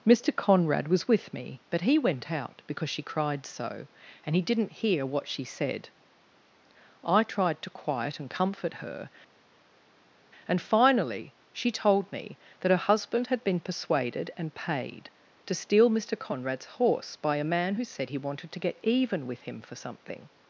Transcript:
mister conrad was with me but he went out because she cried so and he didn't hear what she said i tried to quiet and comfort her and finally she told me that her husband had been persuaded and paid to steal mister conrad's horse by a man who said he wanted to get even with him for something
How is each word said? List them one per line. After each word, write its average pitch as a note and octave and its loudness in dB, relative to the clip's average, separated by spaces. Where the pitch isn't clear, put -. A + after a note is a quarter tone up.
mister - 6
conrad D#3 4
was E3+ 2
with - 2
me C3 -10
but E3+ -2
he C4+ 4
went E3 -2
out C#3+ -6
because C#3+ -6
she - -6
cried D3 -4
so A2+ -8
and D3+ -2
he F3+ 6
didn't A3 0
hear F3 0
what C#3 -2
she - -6
said B2 -4
i G3+ 4
tried F3+ -2
to - -10
quiet C3 -4
and C3+ -10
comfort F#3+ -2
her - -10
and F3 0
finally G#3+ 2
she - -2
told G3 2
me - -10
that F#3 2
her F#3 6
husband G#3+ 0
had B3 -2
been F3+ 0
persuaded D#3 -2
and D#3+ -6
paid B2 -6
to F#3 -4
steal A3 6
mister A3 0
conrad's C3 -6
horse - 2
by D3 0
a D3 0
man F3 0
who A#3+ -2
said C3+ -6
he C#3+ -4
wanted C#3+ -8
to F3 -10
get F3 -2
even A3 0
with B2 -6
him A#2 -10
for - -14
something - -12